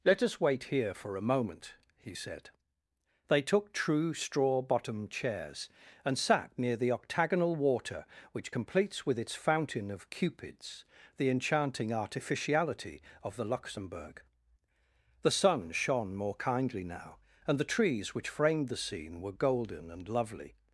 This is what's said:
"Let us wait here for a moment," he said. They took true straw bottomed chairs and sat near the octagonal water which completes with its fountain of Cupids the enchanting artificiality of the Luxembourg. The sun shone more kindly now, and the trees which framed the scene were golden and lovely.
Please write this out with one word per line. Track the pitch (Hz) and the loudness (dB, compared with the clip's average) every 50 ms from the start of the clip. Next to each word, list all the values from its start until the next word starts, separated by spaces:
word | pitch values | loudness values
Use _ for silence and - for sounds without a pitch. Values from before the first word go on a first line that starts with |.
| _ | _
"Let | 175 196 - 247 | 6 6 6 4
us | 214 - - | 0 2 2
wait | 170 147 139 - - | 4 4 4 2 -2
here | - 147 135 117 101 90 | -2 0 0 0 0 -4
for | - - 107 98 | -6 -8 -6 -4
a | 95 | -2
moment," | 101 117 131 135 120 98 80 82 - - - _ _ _ _ | 2 2 2 2 2 -2 -6 -10 -16 -20 -20 _ _ _ _
he | _ _ 101 87 | _ _ -12 -12
said. | - - 104 82 78 _ - _ _ _ _ _ _ _ _ _ _ _ _ _ _ _ | -10 -10 -10 -10 -12 _ -18 _ _ _ _ _ _ _ _ _ _ _ _ _ _ _
They | _ 156 147 | _ 2 2
took | 139 - 196 208 202 - - | 4 4 2 2 2 0 -6
true | - - - 156 151 165 165 151 | -2 2 2 4 4 2 0 -2
straw | - - - - 147 135 135 131 131 | -4 -8 -2 2 2 4 4 4 2
bottomed | 131 131 127 120 - - 113 107 107 95 | 2 2 2 2 2 -2 -4 -4 -6 -6
chairs | - - - 127 104 90 78 73 71 - - - _ - - - - - _ | -6 -4 -2 -2 -2 -2 -6 -8 -10 -12 -12 -14 _ -20 -20 -20 -20 -4 _
and | 139 131 | 0 0
sat | - - - 220 147 - - _ | 0 4 4 4 4 4 -6 _
near | - 123 123 120 | -2 0 0 2
the | 110 123 123 | 2 2 2
octagonal | 120 113 - - - - 165 160 190 180 170 170 170 | 2 0 -2 -2 0 0 2 2 4 2 2 2 2
water | 156 139 139 127 110 - - 92 78 - _ - - - - | 2 4 2 2 2 -2 -6 -10 -10 -12 _ -20 -20 -20 -8
which | _ 107 - - | _ -8 -8 -4
completes | - 123 107 - - 185 208 196 - - - | -4 -4 -4 2 2 2 2 2 -4 -6 -2
with | 151 127 | -2 0
its | 113 113 - - | 0 -2 -6 -8
fountain | - - 165 156 160 156 - - 117 101 101 | -2 2 2 2 4 2 -2 -4 -6 -4 -4
of | 101 92 - _ | -8 -8 -10 _
Cupids | - - - 87 - - - 67 - _ - - - - - _ _ - - - _ | -4 -2 -2 -2 -2 -6 -16 -16 -16 _ -16 -16 -16 -16 -20 _ _ -20 -20 -20 _
the | - 135 131 | 0 2 2
enchanting | 127 127 - - 151 151 147 139 123 - 117 110 | 2 2 2 2 2 2 2 0 -2 -4 -4 -2
artificiality | 113 113 104 - - 131 - - 143 - - - 143 151 170 151 - - - - 73 - - - - - - | -2 -2 -4 -4 -6 -8 -4 -4 -4 -2 0 2 2 2 2 0 -4 -6 -8 -12 -12 -14 -18 -20 -20 -10 -10
of | 104 95 | -8 -6
the | 113 110 | -4 -2
Luxembourg. | 104 127 - - - - 104 98 85 90 85 76 78 80 - - _ _ _ _ _ _ _ _ _ _ _ _ _ _ _ _ _ _ _ - | -2 -2 -4 -4 -10 -10 -8 -8 -8 -10 -10 -12 -12 -16 -20 -20 _ _ _ _ _ _ _ _ _ _ _ _ _ _ _ _ _ _ _ 0
The | 156 | 0
sun | - - - 190 170 123 85 82 | 2 6 4 4 4 4 -2 -4
shone | 85 - - - 135 123 110 92 95 | -4 -2 0 2 2 0 0 -2 -4
more | 98 101 101 98 | -2 -2 -4 -4
kindly | - - 135 123 127 135 123 - 98 90 | -2 -2 0 2 2 2 0 -2 -4 -6
now, | 85 85 85 - 78 - - _ _ _ _ _ | -6 -8 -10 -12 -16 -18 -20 _ _ _ _ _
and | - 147 135 | -2 0 0
the | 147 - - | 0 0 2
trees | - 226 180 127 104 95 - - | 2 2 2 2 0 -4 -4 -6
which | 120 - - | -6 -6 -6
framed | - - 147 156 160 156 143 117 | 0 2 2 4 4 2 -2 -2
the | 98 | -4
scene | - - - 101 85 78 80 87 85 | -6 -6 -6 -6 -8 -8 -10 -10 -8
were | 92 101 | -8 -8
golden | 98 - - 135 131 120 - - 95 76 80 82 | -4 0 2 2 2 2 -2 -4 -8 -10 -10 -12
and | 85 90 - 101 | -12 -12 -8 -2
lovely. | 113 120 117 107 110 73 71 71 - _ _ _ | 0 0 0 -2 -6 -12 -12 -14 -16 _ _ _